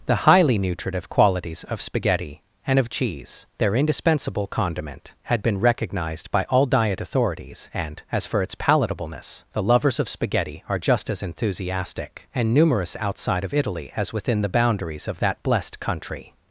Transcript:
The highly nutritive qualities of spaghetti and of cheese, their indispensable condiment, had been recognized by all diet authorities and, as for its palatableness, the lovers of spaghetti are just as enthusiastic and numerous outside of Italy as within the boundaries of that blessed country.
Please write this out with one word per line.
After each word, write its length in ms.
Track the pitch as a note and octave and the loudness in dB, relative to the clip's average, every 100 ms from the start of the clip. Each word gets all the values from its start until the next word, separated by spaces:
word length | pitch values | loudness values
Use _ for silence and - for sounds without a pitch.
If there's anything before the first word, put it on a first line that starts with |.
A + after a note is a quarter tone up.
| - | 0
The 180 | A2+ | 4
highly 320 | - F#3 D#3 G#2+ | 6 6 6 4
nutritive 520 | F#2+ F2 G2 F2+ - | 0 0 -4 -4 -2
qualities 540 | - G#2 F#2 E2 D#2+ | 4 4 4 -4 -10
of 160 | - G#2+ | -6 -6
spaghetti 600 | - F#2+ G2+ F#2+ D#2+ D2 _ _ | -4 -2 0 0 -2 -12 _ _
and 140 | - C3+ | 0 0
of 100 | A#2+ | 0
cheese, 560 | - B2 E2 - - - - | -2 -2 -4 -8 -12 -12 0
their 160 | G#2+ | 2
indispensable 720 | A2 D3+ D3 E3+ D#3 - F#2+ G2+ | 2 2 2 2 2 0 -4 -4
condiment, 680 | - F#2 D#2+ D2+ C#2 - - | -2 0 -2 -6 -10 -16 -20
had 200 | - A#2 | -4 0
been 160 | A2+ G2+ | 0 2
recognized 720 | A#2 A#2 G2 F#2+ D#2+ D#2+ - | 2 2 -2 -2 -4 -6 -2
by 140 | G2+ - | -2 2
all 160 | B2+ | 2
diet 340 | C#3 B2 A2 F#2+ | 4 2 2 -2
authorities 720 | - C3+ A2 D#2 C2 - - | -2 0 0 -2 -8 -10 -6
and, 280 | - D#2 D2+ - | -6 -6 -8 -4
as 140 | A2 | -2
for 160 | - A2 | 0 0
its 140 | F#2 | -2
palatableness, 880 | - - D3+ A2 F2 D#2 C#2+ - - _ | -2 2 2 2 -2 -6 -8 -8 -8 _
the 100 | A2+ | -2
lovers 360 | G2 B2 C#3+ - | 2 4 2 0
of 100 | B2+ | -4
spaghetti 540 | - A2 G#2 D#2+ D2 - | -4 -2 -2 -2 -8 -4
are 120 | G2 | -2
just 300 | - B2 - | 2 0 0
as 120 | G#2 | -4
enthusiastic 1040 | F#2 - A2 F#2 F2+ F#2 F2+ - D2+ - - | -4 -2 -2 -2 -4 -4 -4 -6 -8 -14 -8
and 180 | C3+ A2+ | -2 2
numerous 440 | B2+ E3 A2+ F2 - | 4 4 4 0 -2
outside 440 | G#2 - - F#2 | -4 -2 -2 0
of 100 | F#2 | 0
Italy 380 | D3 B2+ E2+ C#2+ | -2 -2 -4 -6
as 180 | - G2+ | -4 -2
within 280 | A2 - G#2+ | -2 0 0
the 80 | G2+ | 2
boundaries 580 | A#2 A#2+ G#2+ E2+ D#2 - | 2 2 0 -2 -4 -4
of 120 | F2+ | 0
that 220 | G2+ - | -2 0
blessed 360 | C3+ A2+ - - | 0 0 0 -6
country. 540 | - E2 - D2+ - _ _ | -4 -4 -4 -10 -10 _ _